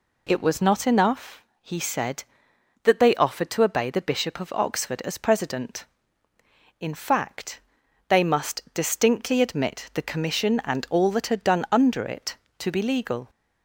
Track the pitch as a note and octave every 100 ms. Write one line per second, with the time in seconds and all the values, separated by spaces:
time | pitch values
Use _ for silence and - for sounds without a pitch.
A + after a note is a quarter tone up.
0 | _ _ - F3+ D#3+ - F#3+ G#3 B3+ A#3
1 | F#3+ C4 - - _ _ - F3 - -
2 | A#2+ C#3 - _ _ _ _ _ - A#3
3 | A#3+ - C#3+ - E3+ - A3 C3 A#2+ F#3
4 | - - E3 - F3+ - - - - B2+
5 | - - - G#3+ E3+ B2+ A#2+ - - _
6 | _ _ _ _ _ _ _ _ E3 -
7 | - B3+ - - - - _ _ _ _
8 | _ F#3 F3 D3+ - - _ - D#3 -
9 | A3+ A3 - B3+ B3 D3+ C3 - - -
10 | - D#3+ D#3+ - G#3+ A3+ - C3 - E3+
11 | F#3+ G#3 - A3 - F3 - A3 C4 C#3
12 | A2 - - - _ _ F#3 F3 A3 C4
13 | - A#2+ A#2+ _ _ _